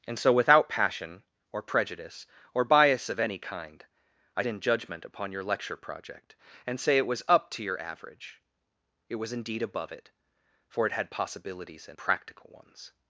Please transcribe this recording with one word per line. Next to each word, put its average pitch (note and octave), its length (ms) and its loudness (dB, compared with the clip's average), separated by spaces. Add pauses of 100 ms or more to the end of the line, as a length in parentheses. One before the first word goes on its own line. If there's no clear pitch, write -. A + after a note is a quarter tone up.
And A#2 120 -6
so, C3 140 6
without C#3 380 6
passion, F#2 540 -2 (280)
or G#2+ 100 -4
prejudice, F2+ 640 -4 (280)
or B2 100 0
bias C#3+ 460 6
of G2+ 100 -4
any G#2+ 180 -2
kind, D#2+ 460 -12 (520)
I G2 100 0
in G#2+ 140 -4
judgment A2+ 440 -2
upon G2 280 -8
your F#2+ 120 -6
lecture G2 320 -4
project, - 600 -14 (300)
and B2+ 140 -4
say C#3 180 4
it C3 80 4
was A#2 220 -2
up - 240 4
to A2+ 120 -8
your F#2+ 160 -4
average, - 600 -14 (680)
it A#2+ 60 -4
was A2 160 -4
indeed A2+ 300 -4
above F#2 300 -4
it, - 200 -16 (560)
for A2+ 180 0
it G#2 60 0
had G2+ 180 -4
possibilities F#2 760 -8
in D#2 100 -18
practical - 600 -4
ones. - 400 -20 (180)